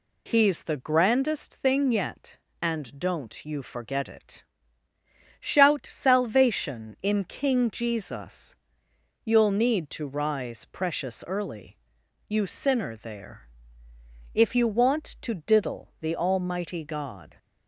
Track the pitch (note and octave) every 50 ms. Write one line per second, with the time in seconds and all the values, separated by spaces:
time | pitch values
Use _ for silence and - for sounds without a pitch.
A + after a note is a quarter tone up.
0 | _ _ _ _ _ - - A3+ A3 G3+ E3+ - - - D#3 C3 _ - D3+ D#3+
1 | F3 G#3 A#3+ C4 C4 D4+ D#4 - - - - _ - C4 C4 C#4 C#4+ C4 A#3 G#3
2 | D#3 A#2+ - _ - - - _ _ _ _ _ - E3 D#3+ D#3 C#3+ - C#3+ C#3
3 | F3 F#3 F3+ D#3+ B2+ A2 - - - D3+ D3+ C#3+ C3 - - B2 A2+ - C3+ C#3
4 | C3+ A2 D2+ C2 _ - - - _ _ _ _ _ _ _ _ _ _ _ _
5 | _ _ _ _ _ _ _ _ - - - D4 C#4 C#4+ D4+ C#4 - - - -
6 | - C4+ B3+ B3+ B3+ A3+ G#3+ C4 C4 B3 G3+ - - - B2+ A2+ A2 A2 - _
7 | - G3+ G#3 G3+ F#3+ - - - - C#4 C4 B3 B3 A3+ - - A#3+ A#3 A#3 A3+
8 | - - C3 G#2+ F#2+ - - - - - - _ _ _ _ _ _ _ _ _
9 | _ _ _ _ _ A3 A3+ A3 A3 G#3 G3 G3+ A3+ B3 A#3 F#3+ D#3 - - -
10 | D3+ C3+ C3+ D3 D3 D3+ D3 C3+ B2+ A#2+ A#2 - - _ - - F#3+ F3 - -
11 | - B2+ - - - - F#3 G3+ G#3 D#3 A2+ G#2 - - - _ _ _ _ _
12 | _ _ _ _ _ _ G#3 G#3+ G3+ - - - - C#4 C4 A#3+ F#3 A#2+ A2+ A2
13 | - A2+ G#2+ G2+ G2+ - A2 - - - - - - - - - - - - -
14 | - - - - - - - G#3 A3+ - - B3 A#3+ A3+ G3 A3 A#3+ C4 C#4+ D#4
15 | - - - - - - A3 E3 - - A3 G#3+ G3 D3+ G#2+ F#2 - _ _ _
16 | D#3+ D#3+ E3 - E3+ F#3 F#3+ F#3 F3+ F3+ F3+ F3+ F3 - F#3 E3+ D3+ D3 D#3 D3+
17 | D3 B2+ G#2 F#2 D#2+ C2+ - - _ _ _ _ _